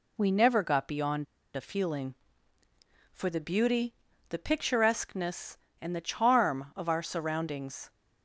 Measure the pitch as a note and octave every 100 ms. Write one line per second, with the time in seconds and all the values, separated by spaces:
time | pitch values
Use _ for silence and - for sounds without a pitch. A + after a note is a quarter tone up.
0 | _ - G3 G3 A#3+ A#3+ E3 C#3 - D3
1 | D3 D3 D3 _ _ C3+ - G3 F#3 D3
2 | C3 B2+ _ _ _ _ _ _ _ _
3 | _ - F#3 E3 D3+ F#3+ A#3 A#3+ A#3 _
4 | _ _ _ - - D#4 - A#3+ A3 A3+
5 | - F#3+ F3 - - - _ _ F3 F3
6 | E3 - A#3 B3+ F3+ C3+ C#3 G3+ E3+ E3
7 | E3 F3 D#3 D#3+ D#3+ C#3+ C3+ - - _
8 | _ _